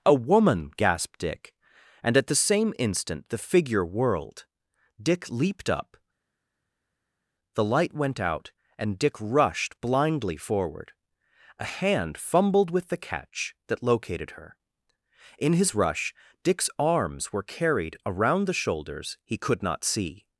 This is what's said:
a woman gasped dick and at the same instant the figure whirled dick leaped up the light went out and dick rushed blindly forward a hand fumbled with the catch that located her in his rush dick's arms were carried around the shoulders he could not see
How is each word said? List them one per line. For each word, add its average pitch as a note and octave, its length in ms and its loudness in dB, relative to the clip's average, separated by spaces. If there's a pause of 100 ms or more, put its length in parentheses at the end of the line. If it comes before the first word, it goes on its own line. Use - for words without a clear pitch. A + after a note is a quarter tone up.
a D3 80 8
woman B2+ 640 4
gasped F#2 420 2
dick - 360 -6 (460)
and - 160 2
at C3+ 100 4
the - 160 2
same G#3+ 360 2
instant F2+ 500 -4
the A#2 80 -4
figure A#2+ 480 2
whirled F#2 600 -2 (540)
dick E3+ 280 0
leaped C3 400 -2
up - 260 -4 (1600)
the A2 100 2
light B2+ 280 0
went C#3 280 -4
out E2+ 320 -4 (260)
and G#2+ 200 -4
dick C#3+ 220 2
rushed A2 600 0
blindly B2+ 560 0
forward D#2+ 560 -4 (680)
a - 60 -6
hand G#2 540 -2
fumbled G3 520 2
with F3 180 -2
the - 100 -4
catch - 580 -10 (120)
that - 140 -4
located G#2+ 500 0
her D#2+ 260 -20 (840)
in D#3 140 4
his F#3+ 200 2
rush F2 400 0 (300)
dick's F3+ 340 0
arms B2+ 540 0
were G3+ 100 -2
carried C3 540 -2 (100)
around A#2+ 400 2
the F3+ 80 -2
shoulders D2 680 -6
he A2 140 -6
could - 260 -2
not F2 200 -2
see F#2 440 -4 (120)